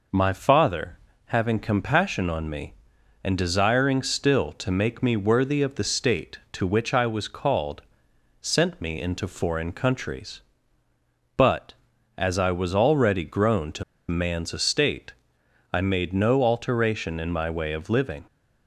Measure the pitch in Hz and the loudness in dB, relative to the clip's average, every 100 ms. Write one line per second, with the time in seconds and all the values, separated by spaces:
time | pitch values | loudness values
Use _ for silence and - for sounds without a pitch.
0 | _ 95 95 92 - 143 147 85 90 - | _ 2 2 2 6 6 6 0 -8 -14
1 | - _ _ 120 113 110 - 104 104 151 | -20 _ _ -2 0 -2 0 0 2 0
2 | 196 - 87 80 78 73 - - _ _ | 0 -2 -4 -4 -4 -6 -10 -16 _ _
3 | _ _ 98 92 87 95 101 123 135 135 | _ _ -4 -2 0 2 4 4 2 0
4 | - - 143 131 76 - - 92 110 - | -2 0 2 2 0 -6 -2 0 0 0
5 | 127 113 101 120 135 147 139 - 101 - | 0 2 4 4 2 0 -2 -2 -4 0
6 | 139 90 - - _ - 92 107 - 131 | 0 0 -4 -18 _ -4 0 0 2 0
7 | 120 110 - - 143 110 73 73 _ _ | 0 -4 -8 -4 -2 -2 -2 -10 _ _
8 | _ _ _ _ - - 180 175 80 78 | _ _ _ _ -4 0 0 -2 -8 -4
9 | 87 90 95 - 90 82 82 - 127 127 | -4 -4 -6 -4 -2 -2 -4 -2 -2 -2
10 | - 65 - - _ _ _ _ _ _ | -6 -10 -12 -18 _ _ _ _ _ _
11 | _ _ _ - 127 80 - - _ _ | _ _ _ 4 4 4 -6 -20 _ _
12 | _ - 92 90 92 90 92 98 127 151 | _ -2 0 2 0 0 0 2 4 4
13 | 110 95 76 98 107 104 76 - 101 _ | 2 2 -2 0 2 2 -2 -8 -14 _
14 | - 85 87 85 82 78 - - 143 69 | -4 -2 0 -2 -6 -4 -2 0 0 -2
15 | - - _ _ _ _ _ 90 95 92 | -12 -20 _ _ _ _ _ -2 0 0
16 | 87 95 107 135 117 117 - 120 113 110 | 0 2 2 4 2 0 -2 0 0 -2
17 | - 80 82 85 80 82 78 78 80 120 | -6 -4 -4 -2 -2 -4 -4 -6 0 0
18 | 139 71 - _ _ _ | 0 -8 -14 _ _ _